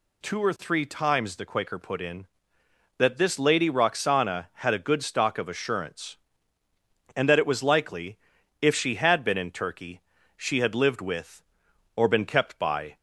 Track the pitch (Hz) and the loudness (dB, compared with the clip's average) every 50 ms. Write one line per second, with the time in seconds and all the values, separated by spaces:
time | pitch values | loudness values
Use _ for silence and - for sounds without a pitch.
0 | _ _ _ _ - - 202 214 208 196 175 - - - 175 160 147 143 - - | _ _ _ _ -8 -6 -4 0 0 0 0 -2 -4 -2 -2 -2 -2 -4 -6 -2
1 | 156 151 147 135 113 101 - - 101 - - 117 98 - 95 92 - - 98 87 | 0 2 2 2 0 -2 -6 -10 -12 -4 -2 -4 -2 -2 -8 -10 -6 -6 -6 -6
2 | 92 85 87 92 95 _ _ _ _ _ _ _ _ _ _ _ _ _ _ - | -6 -8 -10 -12 -14 _ _ _ _ _ _ _ _ _ _ _ _ _ _ 2
3 | 127 131 120 131 180 185 - - 135 143 160 165 170 160 135 127 117 110 - - | 2 2 4 2 0 0 0 2 4 4 4 4 2 2 2 2 2 2 2 -2
4 | - 147 143 139 123 101 90 90 87 _ _ - - 127 110 98 87 139 151 147 | 0 2 2 2 2 0 -2 -4 -6 _ _ -2 0 0 0 0 0 0 -2 0
5 | 131 - - 127 110 110 - - 90 - 104 - - - 117 98 82 71 - - | -2 -4 0 0 0 0 0 -4 -8 -8 -8 -10 -6 -4 -4 -4 -4 -8 -12 -16
6 | - - - _ _ _ _ _ _ _ _ _ _ _ _ _ _ _ _ _ | -16 -16 -16 _ _ _ _ _ _ _ _ _ _ _ _ _ _ _ _ _
7 | _ _ _ 131 135 139 151 147 151 147 131 113 131 139 151 160 147 - 95 87 | _ _ _ 0 4 4 4 4 4 0 -2 0 2 2 2 2 0 -4 -10 -10
8 | 85 92 110 _ _ _ _ _ _ _ _ _ - 151 143 - - 135 113 98 | -10 -10 -14 _ _ _ _ _ _ _ _ _ 2 2 2 2 -2 -4 -4 0
9 | 151 165 175 160 120 110 98 95 90 87 - - 110 110 - - 92 87 87 - | 2 2 2 2 2 -2 -2 -2 -4 -6 -6 -6 -6 -6 -6 -10 -14 -16 -16 -18
10 | _ _ _ _ _ _ _ _ - - 143 123 120 113 101 120 135 139 120 - | _ _ _ _ _ _ _ _ -6 -4 0 0 0 0 2 2 2 2 0 -2
11 | 95 95 87 85 85 - - - _ _ _ _ _ _ _ _ _ _ _ - | -6 -6 -6 -6 -6 -12 -20 -20 _ _ _ _ _ _ _ _ _ _ _ 2
12 | 117 110 117 110 104 - - 139 - - - _ 92 78 76 73 76 76 - _ | 4 4 4 2 2 2 2 0 0 0 -6 _ -2 -2 -2 -2 -6 -10 -16 _